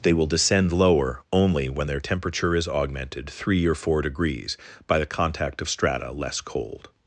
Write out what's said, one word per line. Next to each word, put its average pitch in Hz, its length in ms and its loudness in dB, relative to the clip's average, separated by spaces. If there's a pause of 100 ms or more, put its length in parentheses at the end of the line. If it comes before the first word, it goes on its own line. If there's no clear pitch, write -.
They 87 100 6
will 80 140 4
descend 90 440 2
lower 82 500 4 (100)
only 92 380 2
when 73 200 -4
their 69 120 -4
temperature 87 560 -2
is 85 140 0
augmented 69 600 -4
three 92 360 0
or 80 100 2
four 78 260 0
degrees 71 560 -2 (300)
by 80 140 2
the 76 60 -2
contact 80 540 -4
of - 100 -4
strata 64 420 -2
less 67 280 -6
cold. - 480 -8 (200)